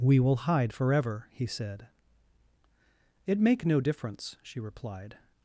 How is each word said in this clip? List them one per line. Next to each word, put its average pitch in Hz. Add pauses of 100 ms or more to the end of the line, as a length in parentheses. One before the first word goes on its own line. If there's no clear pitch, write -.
"We 135
will 131
hide 131
forever," 127
he -
said. 107 (1400)
"It 202
make 233
no 156
difference," 123
she -
replied. 104 (300)